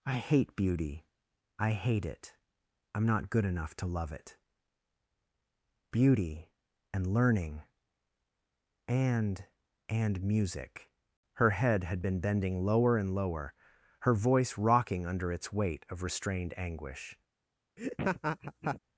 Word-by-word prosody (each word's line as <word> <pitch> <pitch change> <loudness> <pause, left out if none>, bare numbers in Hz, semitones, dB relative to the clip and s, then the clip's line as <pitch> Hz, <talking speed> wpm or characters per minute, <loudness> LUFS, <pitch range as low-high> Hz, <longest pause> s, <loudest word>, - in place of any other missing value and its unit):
I 135 -1 -1
hate 135 +2 +2
beauty. 85 -6 -2 0.6
I 110 +1 +2
hate 110 0 0
it. - - -11 0.6
I'm 105 +1 +1
not 110 -3 +1
good 115 -1 +3
enough 90 -5 -3
to - - -6
love 85 -3 -4
it. - - -15 1.5
Beauty 105 - +3 0.4
and 95 -2 -1
learning 95 -8 +2 1.2
and 115 -6 +1 0.4
and 110 -4 0
music" 100 -2 -2 0.5
Her 115 - +9
head 110 -2 +3
had 90 0 -4
been 95 -2 -1
bending 95 -1 0
lower 115 +2 +5
and 95 -2 -1
lower, 85 -7 -3 0.5
her 125 - +4
voice 125 +2 +3
rocking 105 -5 +3
under 90 0 -2
its 85 0 -6
weight 100 -7 -2
of 90 -1 -9
restrained 90 -1 -3
anguish. 80 -7 -8
100 Hz, 115 wpm, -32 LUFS, 90-115 Hz, 1.5 s, Her